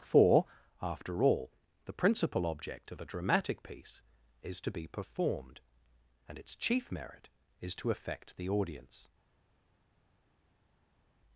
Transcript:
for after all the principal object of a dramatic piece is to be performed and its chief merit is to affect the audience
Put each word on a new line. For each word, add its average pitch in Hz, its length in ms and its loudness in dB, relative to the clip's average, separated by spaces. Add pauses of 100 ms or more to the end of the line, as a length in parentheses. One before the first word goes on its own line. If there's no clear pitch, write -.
for 120 460 8 (340)
after 87 400 -4
all 92 300 4 (340)
the - 80 -10
principal 147 540 2
object 73 440 -6
of 73 80 -10
a 82 120 -10
dramatic 98 500 0
piece - 400 -14 (400)
is - 200 -6
to - 100 -2
be 82 160 -6
performed 92 760 -4 (640)
and - 120 -10
its - 160 -12
chief - 360 -2
merit - 380 -8 (300)
is 90 160 -4
to 120 160 0
affect - 440 -6
the 90 140 -4
audience 82 600 -4 (2250)